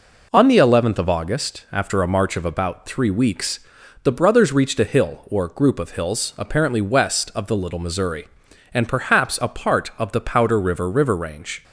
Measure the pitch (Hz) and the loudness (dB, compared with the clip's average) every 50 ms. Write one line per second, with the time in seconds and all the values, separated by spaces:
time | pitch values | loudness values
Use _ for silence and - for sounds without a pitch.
0 | _ _ _ _ _ _ - 220 233 269 254 208 147 120 120 120 117 117 98 - | _ _ _ _ _ _ 6 6 6 8 8 6 6 6 6 4 4 2 0 0
1 | 87 87 87 82 82 85 110 143 - - - - _ _ - 101 98 - - 98 | 0 0 0 -2 -2 -4 -6 -6 -6 -10 -10 -14 _ _ -6 -6 -4 -2 -2 -2
2 | 90 87 95 95 98 92 - 98 82 85 78 - 95 90 - - _ - - - | 0 2 2 0 0 0 -2 -6 -6 -4 -4 -4 -4 -4 -6 -10 _ -10 -4 -2
3 | 131 107 92 104 131 117 90 - - - - - - _ _ - - - _ - | 0 0 0 0 0 0 -2 -4 -6 -8 -8 -10 -14 _ _ -20 -20 -20 _ -2
4 | _ 143 123 - 165 196 220 240 214 139 135 139 135 - - - 107 - - 135 | _ -2 0 2 2 4 6 6 4 4 4 0 0 2 0 -2 -2 2 2 0
5 | 98 76 71 - - - 101 101 90 85 - - 139 139 - - 85 - - - | 0 0 -4 -16 -10 -4 -4 -4 -4 -4 -2 2 2 2 2 0 -8 -8 -6 -6
6 | 85 87 107 - - - - - 107 - - 156 160 139 123 110 101 98 123 139 | -4 -4 -4 -4 -6 -8 -8 -10 -8 -2 0 0 0 0 0 -2 -2 2 2 0
7 | 110 - - - - - _ 110 101 - 113 101 92 87 85 85 87 87 85 98 | 2 0 -2 -6 -6 -6 _ -8 -4 -4 -4 -4 -4 -6 -6 -6 -6 -6 -4 -4
8 | 95 90 80 76 73 - _ _ _ _ - _ _ _ - 127 117 - - 127 | -4 -4 -4 -8 -12 -16 _ _ _ _ -20 _ _ _ -4 -4 -2 -2 -4 -6
9 | - - - - 131 - - - 127 113 - - - 220 156 98 - - - - | 0 2 2 2 2 0 -4 -4 -4 -6 -6 -6 -2 0 0 0 -2 -6 -6 -6
10 | 117 101 - 117 - - - 123 117 110 113 107 92 90 85 82 90 92 95 139 | -6 -4 -4 -6 -6 0 0 2 2 2 2 0 0 0 -2 -2 -4 -2 0 0
11 | 151 127 101 85 85 78 76 76 71 - - - _ _ | 0 0 0 -2 -4 -10 -12 -14 -14 -14 -14 -14 _ _